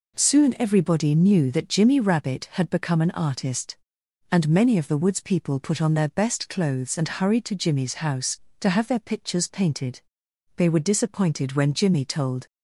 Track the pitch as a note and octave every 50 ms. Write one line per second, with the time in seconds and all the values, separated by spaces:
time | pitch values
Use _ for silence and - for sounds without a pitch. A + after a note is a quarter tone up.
0 | _ _ _ - - - - C#4+ D4 C4+ A3+ - A#3+ G3+ G#3 G3 D#3+ - E3+ D#3
1 | D#3+ D3 D3+ D#3+ F3 G3+ G#3 F3 C#3 B2+ B2+ D#3+ D#3 _ - F#3 G#3 A#3+ C#4+ C#4
2 | G#3+ G3 F3 D3+ - C#3 B2+ - - - - - F3 - - E3+ - - F3 D#3+
3 | D#3+ F3+ - - E3 D3 C3 - - C3+ B2+ - - - - _ _ _ _ _
4 | _ _ _ _ _ _ - F3 D#3 D3+ D#3+ F#3 A#3 C4 A#3 F3 D3 - D#3 C#3+
5 | E3 G3 F#3+ - - - G3 E3 _ - C#3 C3+ - - E3 C#3+ D#3+ D#3 D#3 D3+
6 | D#3 C#3+ _ - G#3 A#3+ - - - _ - G3 E3+ C#3+ C3 B2+ B2+ - - -
7 | E3 - - - F#3 G3 A3 A#3+ - - G#3 F3 - F3 D3 C3+ C3 B2+ - -
8 | D#3+ D3+ C3+ C3 C3 - - - - - _ _ - G3+ E3+ G#3 A3+ - C4 G#3+
9 | _ - A3 - _ - - F3 F3 - - - G3+ D#3+ C#3 - C#3 B2+ B2 -
10 | _ _ _ _ _ _ _ _ _ _ _ - F3+ E3+ D#3+ E3 D3+ F#3+ G#3 -
11 | B3 - - - G3 E3+ D3 - C#3 C3 C3+ C#3+ C#3+ C#3+ C#3+ - G#3 G3 F3 D3
12 | C3 - - D#3+ C3+ C3 B2+ B2+ - _ _ _